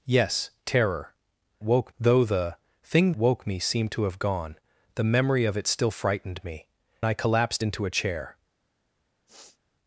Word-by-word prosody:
"Yes, 125 -2 +2 0.2
terror; - - 0 0.5
woke, 120 +3 +1
though 120 +2 +5
the 90 -5 -2 0.3
Thing 175 +3 +4
woke 120 0 +1
me 100 -3 -4
seemed 110 +4 0
to 110 - -1
have 95 -2 -3
gone, 90 -6 -4 0.4
the 115 - -1
memory 125 +2 +3
of 105 -2 0
it 100 - -6
still 120 -3 +2
frightened 100 -3 -4
me, 80 -3 -11 0.4
I 110 - +2
collapsed 115 +1 +1
into 105 -1 -2
a 95 - -5
chair. - - -3
110 Hz, 145 wpm, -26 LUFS, 95-120 Hz, 0.5 s, though